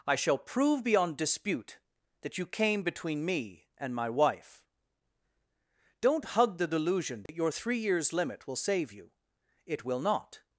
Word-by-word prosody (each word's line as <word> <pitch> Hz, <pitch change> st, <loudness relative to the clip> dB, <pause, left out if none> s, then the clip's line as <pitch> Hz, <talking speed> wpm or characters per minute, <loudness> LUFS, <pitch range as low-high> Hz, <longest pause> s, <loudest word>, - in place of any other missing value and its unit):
I -, -, +5 dB
shall -, -, +3 dB
prove 280 Hz, +1 st, +1 dB
beyond 185 Hz, -, +3 dB
dispute 160 Hz, +6 st, -1 dB, 0.4 s
that -, -, -7 dB
you 180 Hz, -, -2 dB
came 210 Hz, +2 st, +1 dB
between 160 Hz, -3 st, -3 dB
me 110 Hz, -, -3 dB
and 130 Hz, -3 st, -5 dB
my 115 Hz, -1 st, -2 dB
wife. 145 Hz, +6 st, +1 dB, 1.4 s
Don't 320 Hz, -, +3 dB
hug 230 Hz, -4 st, +3 dB
the 175 Hz, -1 st, +1 dB
delusion 160 Hz, -, -1 dB
that 150 Hz, +9 st, -15 dB
your 165 Hz, -1 st, +1 dB
three 235 Hz, +10 st, -2 dB
years' 180 Hz, -8 st, +1 dB
limit 175 Hz, -2 st, -2 dB
will 130 Hz, -1 st, -6 dB
save 180 Hz, -, 0 dB
you. 100 Hz, -, -19 dB, 0.5 s
It 115 Hz, -, -5 dB
will 125 Hz, 0 st, -2 dB
not. -, -, -1 dB
170 Hz, 160 wpm, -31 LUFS, 145-205 Hz, 1.4 s, I